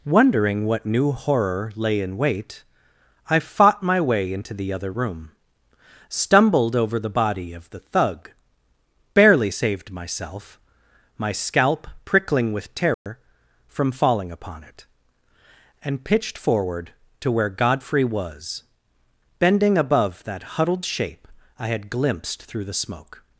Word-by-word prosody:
Wondering 145 - +4
what 110 0 -2
new 125 +7 +1
horror 110 -7 -1
lay 110 -2 -1
in 95 0 -6
wait, - - -3 0.7
I 160 - +5
fought 200 +6 +4
my 185 0 +2
way 105 - 0
into 100 +4 -9
the 100 -2 -5
other 95 0 -6
room, 95 -8 -6 0.8
stumbled 195 - +5
over 115 -1 0
the 110 - -5
body 100 -6 -2
of 85 0 -16
the - - -14
Thug, - - -1 0.8
barely 200 - +8
saved 100 -1 -3
myself, 90 -1 -9 0.6
my - - -3
scalp 150 +4 +1 0.2
prickling 145 - +2
with 105 -2 -8
terror, - - -2 0.5
from 135 -2 -1
falling 110 -8 0
upon 85 - -14
it, - - -23 1.0
and 140 -2 -5
pitched 215 +6 0
forward 90 -6 -2 0.3
to 130 - -1
where 110 -3 +1
Godfrey 125 +6 +1
was 85 - -5 0.8
bending 200 +1 +4
above 135 - +1
that 100 - -10
huddled 180 +3 0
shape - - -4 0.3
I 110 - -6
had 110 -3 -4
glimpsed 125 +3 -3
through 105 -4 -8
the 100 - -9
smoke. - - -6
115 Hz, 135 wpm, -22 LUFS, 100-145 Hz, 1.0 s, barely